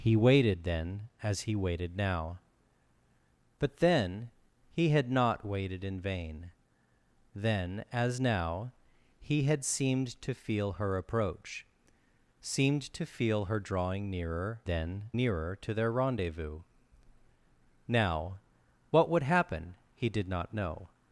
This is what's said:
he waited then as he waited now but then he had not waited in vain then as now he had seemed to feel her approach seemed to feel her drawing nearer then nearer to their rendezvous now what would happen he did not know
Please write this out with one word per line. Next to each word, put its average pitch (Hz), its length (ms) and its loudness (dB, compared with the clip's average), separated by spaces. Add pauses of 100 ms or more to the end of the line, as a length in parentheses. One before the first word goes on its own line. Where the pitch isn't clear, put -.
he 113 120 6
waited 113 480 6
then 87 460 -4 (120)
as 104 200 -2
he 110 140 -2
waited 87 400 -2
now 90 440 -2 (1200)
but - 180 -2
then 117 540 2 (400)
he 165 180 2
had 143 220 4
not 123 340 2
waited 98 380 -4
in 95 180 -4
vain 87 480 -6 (840)
then 101 580 -2
as 123 260 0
now 104 540 0 (480)
he 147 240 0
had 143 220 0
seemed 131 560 0
to 131 120 -6
feel 104 400 -2
her 98 220 -2
approach - 720 -4 (760)
seemed 139 420 0 (120)
to 165 120 -6
feel 107 400 0
her 107 140 -2
drawing 95 500 -2
nearer 90 560 -4
then 90 520 -2
nearer 95 440 0
to 110 140 -6
their 113 160 2
rendezvous 87 680 -2 (1300)
now 95 480 2 (540)
what 156 180 6
would 160 160 2
happen 90 500 0 (180)
he 120 160 -2
did 98 200 -2
not 90 260 -4
know 90 320 -4 (240)